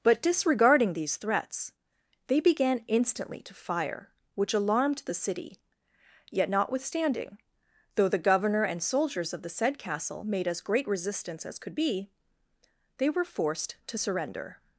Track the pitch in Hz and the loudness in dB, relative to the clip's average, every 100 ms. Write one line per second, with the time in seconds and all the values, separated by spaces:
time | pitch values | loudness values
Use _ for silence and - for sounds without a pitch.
0 | 233 226 339 349 330 247 240 285 214 160 | 4 4 2 2 2 6 6 6 4 0
1 | 156 - 208 202 - - - _ _ _ | -4 -4 -2 -2 -2 -6 -6 _ _ _
2 | _ _ - 285 339 330 262 247 - 220 | _ _ 0 4 4 4 0 0 0 2
3 | 240 - - - - - - 170 156 - | 2 0 -8 -10 -14 -16 -4 -2 -2 -6
4 | - _ _ - 202 214 202 220 285 277 | -14 _ _ -2 0 2 2 2 2 0
5 | - 175 - 180 - - _ _ _ _ | -4 -4 -4 -6 -10 -16 _ _ _ _
6 | _ - _ 185 180 196 - 262 - 320 | _ -20 _ -2 0 0 0 -4 -4 -2
7 | 320 240 - 202 _ _ _ _ _ - | -2 -2 -6 -14 _ _ _ _ _ 2
8 | 196 185 180 190 208 214 208 175 - 262 | 2 4 4 4 4 0 0 -2 0 0
9 | 302 190 165 180 170 - 240 277 180 156 | 0 -2 -6 -6 -8 -2 -2 -2 -6 -6
10 | - 151 208 196 180 175 - 226 277 196 | -4 -6 -4 -2 -2 -4 0 0 0 -2
11 | 180 196 - 160 - - - 175 320 190 | -2 -4 -6 -10 -10 -10 -8 -2 -2 -2
12 | 196 _ _ _ _ _ _ _ _ - | -6 _ _ _ _ _ _ _ _ -2
13 | 277 302 349 - 156 156 - - - 226 | -2 0 -4 -2 -2 -2 -6 -10 -8 -4
14 | - 180 143 82 - - _ | -2 -2 -4 -8 -10 -14 _